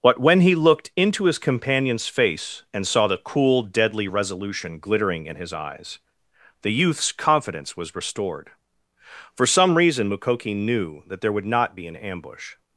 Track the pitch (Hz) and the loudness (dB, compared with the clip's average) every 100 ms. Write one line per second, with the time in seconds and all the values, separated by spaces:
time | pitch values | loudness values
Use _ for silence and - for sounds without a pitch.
0 | 123 123 139 185 180 170 160 156 - - | 6 6 6 6 6 6 4 4 0 0
1 | 196 196 185 - - 123 135 135 131 113 | 0 2 0 0 -2 -2 0 0 0 -2
2 | - - 110 78 - - _ 104 95 120 | -4 0 0 0 -10 -14 _ -6 -2 2
3 | 107 95 - 143 135 127 107 113 110 110 | 2 0 -4 0 2 2 0 0 0 0
4 | 101 101 98 92 101 95 87 80 101 107 | -4 -2 -4 -6 -8 -8 -10 -12 -2 0
5 | 101 82 78 78 87 80 73 67 - - | 0 -4 -8 -12 -10 -10 -10 -12 -18 -20
6 | _ _ _ _ _ _ - 113 180 151 | _ _ _ _ _ _ -4 0 0 0
7 | - - - 151 120 82 67 - 85 87 | -4 -2 2 2 0 -10 -12 -10 -10 -8
8 | - - 98 73 76 _ _ _ _ _ | -8 -6 -6 -6 -14 _ _ _ _ _
9 | - - - - 127 - 185 165 175 127 | -20 -20 -20 0 2 6 6 6 4 2
10 | 101 98 - 123 107 101 107 120 85 73 | -2 -2 -2 -2 -2 -4 -2 -2 -4 -10
11 | 87 95 107 104 101 120 120 92 85 82 | -14 -4 -2 -2 -2 0 0 -4 -14 -12
12 | 104 90 - - - - _ | -10 -10 -12 -16 -18 -20 _